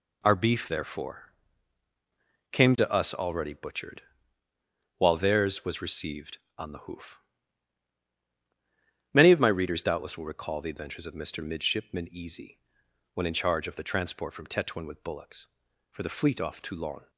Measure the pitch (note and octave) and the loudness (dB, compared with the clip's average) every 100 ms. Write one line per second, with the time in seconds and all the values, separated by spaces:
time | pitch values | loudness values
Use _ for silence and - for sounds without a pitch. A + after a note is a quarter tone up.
0 | _ _ G#2 G2 A#2 A#2 - D#2 D2+ - | _ _ 4 4 4 0 -2 -4 -4 -8
1 | C2 - - _ _ _ _ _ _ _ | -8 -10 -20 _ _ _ _ _ _ _
2 | _ _ _ _ _ - B2+ B2 G#2+ G2+ | _ _ _ _ _ 6 6 8 4 2
3 | F2 - F2+ E2 D2+ D2 D2+ - - - | 0 -2 -4 -4 -6 -8 -10 -10 -12 -16
4 | _ _ _ _ _ _ _ _ _ _ | _ _ _ _ _ _ _ _ _ _
5 | F2+ D#2+ G2 G#2 G2 F#2+ F#2 E2 F2 - | 4 6 4 4 2 -2 -6 -6 -2 -2
6 | D#2+ D2 D2+ - _ - D#2 D2 - - | -2 -8 -12 -20 _ -14 -12 -12 -12 -14
7 | - - _ _ _ _ _ _ _ _ | -16 -20 _ _ _ _ _ _ _ _
8 | _ _ _ _ _ _ _ _ _ _ | _ _ _ _ _ _ _ _ _ _
9 | _ - E3+ E3+ B2 F#2 F#2 E2+ G2 E2 | _ 8 8 10 6 4 0 0 0 -2
10 | - - D#2 D2+ - D2+ E2 C#2+ D2+ - | -4 -10 -10 -8 -6 -6 -6 -8 -12 -10
11 | E2 D2+ D#2 - D#2 D#2+ - G#2+ - F#2 | -10 -8 -8 -6 -6 -4 -2 -4 -4 -8
12 | F2 F2 E2+ - - _ _ _ _ _ | -8 -10 -10 -10 -12 _ _ _ _ _
13 | _ - F2 E2 F2+ D#2+ D#2+ D#2 D#2+ G2 | _ -4 -2 0 0 0 -4 -10 -4 -2
14 | F2 - D2+ - D#2+ - - - D#2 D2+ | -2 -6 -10 -10 -6 -6 -4 -8 -10 -10
15 | E2+ D2 - - - _ _ _ _ - | -10 -10 -12 -18 -18 _ _ _ _ -10
16 | F2+ - D3 B2 D#2+ - - E2+ D#2+ C#2 | -8 0 -2 0 -4 -4 -12 -8 -8 -8
17 | - | -16